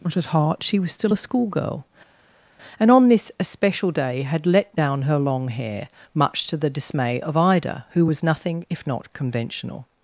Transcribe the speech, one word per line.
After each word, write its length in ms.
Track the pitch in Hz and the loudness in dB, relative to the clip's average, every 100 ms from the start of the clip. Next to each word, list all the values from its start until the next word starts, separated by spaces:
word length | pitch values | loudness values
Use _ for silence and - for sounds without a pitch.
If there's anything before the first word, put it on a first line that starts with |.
But 160 | 170 180 | -2 -4
at 80 | |
heart 380 | - 165 151 170 | 0 0 2 -2
she 160 | - 202 | -2 -2
was 120 | 175 | -2
still 220 | - 208 | -2 0
a 60 | 208 | 0
schoolgirl, 680 | - 247 226 - - - - _ - _ _ _ _ _ - - | 0 -2 -2 -4 -4 -8 -14 _ -20 _ _ _ _ _ -20 2
and 120 | 226 | 6
on 180 | 254 247 | 8 8
this 240 | 226 - - | 4 2 -6
especial 500 | 185 - 202 - 190 | -6 0 -2 0 -2
day 320 | 151 131 127 | -2 -4 -4
had 240 | 135 160 165 | -2 -2 2
let 300 | 185 - | 2 2
down 280 | - 147 139 | -2 0 0
her 160 | 135 147 | 0 0
long 300 | 139 131 127 | 0 -2 -4
hair 400 | 117 113 104 120 _ - | -6 -6 -8 -10 _ -8
much 320 | 151 143 - - | 0 0 0 -6
to 80 | 156 | -2
the 140 | 151 | -2
dismay 500 | 143 - 147 123 123 | -2 -4 -2 -2 -2
of 160 | 156 156 | -2 2
Ida 500 | 180 185 - 131 - | 4 2 0 -10 -4
who 140 | 175 | 0
was 200 | 165 151 | 2 2
nothing 420 | 165 156 175 165 - | 0 0 -4 -8 -8
if 160 | 165 - | -8 -6
not 280 | 127 - | -6 -8
conventional. 720 | - 131 120 117 - 123 127 127 _ | -6 -4 -4 -6 -8 -10 -12 -16 _